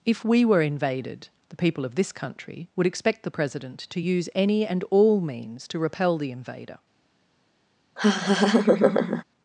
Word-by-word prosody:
If 230 -1 -1
we 235 +2 +5
were 210 -8 +4
invaded, 145 -3 -5 0.2
the - - -18
people 165 -5 -1
of 125 - -9
this 190 +6 -1
country 165 +2 -13
would 180 -1 +2
expect 220 +5 -2
the 180 - -7
President 140 -5 -6
to 180 - -5
use 175 0 -2
any 210 +3 +1
and 180 -1 -3
all 210 +1 +5
means 120 -6 -9
to 170 - -7
repel 170 +2 0
the 145 -4 -6
invader. 125 - -14
175 Hz, 145 wpm, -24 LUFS, 140-195 Hz, 0.2 s, we